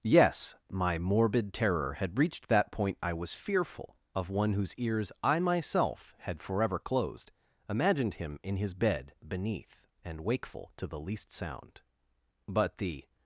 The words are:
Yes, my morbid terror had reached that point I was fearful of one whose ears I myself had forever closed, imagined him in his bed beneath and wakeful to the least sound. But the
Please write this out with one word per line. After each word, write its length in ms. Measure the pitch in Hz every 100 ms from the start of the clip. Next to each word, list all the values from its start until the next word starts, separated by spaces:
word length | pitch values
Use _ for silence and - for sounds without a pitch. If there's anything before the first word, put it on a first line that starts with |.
Yes, 520 | 110 165 120 - - - _
my 300 | 95 90 85
morbid 560 | 90 104 113 120 101
terror 400 | - 113 85 69
had 240 | 71 92 104
reached 300 | 160 - -
that 240 | 107 -
point 260 | - 98 -
I 100 | 87
was 220 | 85 85
fearful 640 | - - 196 175 - - _ _
of 160 | 98 90
one 220 | 98 107
whose 200 | 101 95
ears 380 | - 120 110 101 -
I 180 | 131 160
myself 760 | 180 175 - 190 101 57 - -
had 200 | - 82
forever 400 | - 95 110 90
closed, 520 | - 127 85 - - _ _ _ -
imagined 460 | 107 170 156 113
him 240 | - 82 73
in 140 | 90
his 180 | 95 101
bed 400 | 90 110 76 67 _
beneath 600 | 78 90 104 92 - - _ _
and 180 | 87 80
wakeful 500 | 85 127 - - - -
to 100 | 85
the 120 | 76
least 320 | 80 107 -
sound. 500 | - 87 64 - - _ _ _ _ _ _ -
But 300 | 98 98 -
the 280 | 95 71 - _